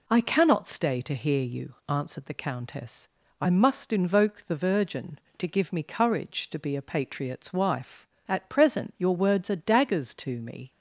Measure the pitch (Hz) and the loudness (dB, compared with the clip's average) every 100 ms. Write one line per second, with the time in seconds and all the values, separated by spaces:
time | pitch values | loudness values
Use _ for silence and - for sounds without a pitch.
0 | _ 233 233 285 330 240 - - 151 127 | _ 2 2 4 6 4 0 -2 -2 0
1 | - 135 147 139 123 123 127 - - 143 | -4 -4 0 0 0 -6 -8 -14 -4 -4
2 | 147 - - - 147 123 120 135 123 - | -4 -10 -12 -8 -6 -8 -8 -10 -12 -16
3 | - _ _ _ 175 180 262 - - 214 | -20 _ _ _ 2 6 4 2 -2 0
4 | 180 202 208 - - 156 185 202 202 135 | 4 4 2 -2 -8 -2 0 0 0 -4
5 | - 143 _ - 175 196 175 170 151 - | -8 -14 _ -8 -2 -2 0 -4 -6 0
6 | 233 180 - - - 151 147 139 - 156 | 0 0 -4 -8 -8 -6 -4 -4 -2 -4
7 | 131 - 131 127 - 180 190 127 - - | -4 -6 -8 -8 -6 -2 0 -2 -6 -20
8 | _ _ - 190 _ - 302 - - _ | _ _ -6 -6 _ 4 4 4 -8 _
9 | 180 175 196 202 180 185 - 226 277 180 | -2 2 2 2 0 -4 2 2 4 -2
10 | 123 - - 120 117 - 127 _ | -4 -8 -6 -6 -8 -12 -16 _